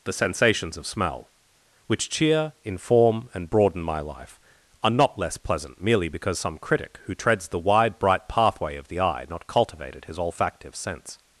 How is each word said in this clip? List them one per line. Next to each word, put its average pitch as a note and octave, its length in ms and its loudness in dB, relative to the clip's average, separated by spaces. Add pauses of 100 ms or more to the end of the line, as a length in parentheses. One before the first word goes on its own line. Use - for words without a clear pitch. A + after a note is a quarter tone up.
The - 100 -6
sensations G2+ 640 0
of - 100 -12
smell C#2+ 440 -4 (600)
which - 180 -2
cheer, D#3 440 0 (100)
inform, A2+ 720 4
and F2+ 160 -8
broaden F#2+ 340 4
my D#2+ 160 -2
life C#2 400 -12 (420)
are A2 80 2
not B2 300 2
less E2+ 160 -4
pleasant D2+ 460 -6
merely G2 260 2
because E2+ 320 -4
some D#2+ 180 -6
critic - 460 -4
who G2 100 -8
treads A2 360 0
the F2+ 100 -4
wide, G2+ 400 2
bright F#2+ 300 2
pathway F#2 480 0
of C#2+ 100 -14
the E2+ 100 -8
eye D#2+ 320 0
not E2 160 -10
cultivated D#2 600 -2
his D#2+ 120 -10
olfactive E2+ 560 -4
sense. - 440 -10 (240)